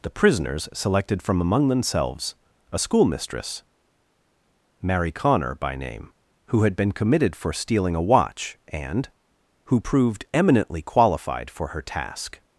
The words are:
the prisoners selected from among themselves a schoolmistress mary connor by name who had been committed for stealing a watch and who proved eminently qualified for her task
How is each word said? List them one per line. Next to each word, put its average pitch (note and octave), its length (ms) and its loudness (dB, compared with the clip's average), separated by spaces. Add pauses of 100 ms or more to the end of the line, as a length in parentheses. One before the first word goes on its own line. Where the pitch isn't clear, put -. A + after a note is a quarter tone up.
the - 60 -6
prisoners D#2 640 2
selected G2 480 0
from F#2 200 2
among A2 260 4
themselves E2+ 680 -2 (360)
a - 80 -4
schoolmistress - 840 0 (1160)
mary F2+ 300 0
connor D#2+ 460 0
by C2+ 200 -6
name B1 360 -10 (360)
who A2 140 2
had G2+ 140 2
been G2+ 160 0
committed A2+ 420 2
for - 180 -6
stealing F#2 440 0
a E2 60 -2
watch F#2+ 540 0 (120)
and D#2 400 -4 (560)
who B2 160 2
proved A#2+ 560 0
eminently C3 480 2
qualified D2 640 0
for D#2+ 200 -8
her E2 120 -8
task - 640 -10 (160)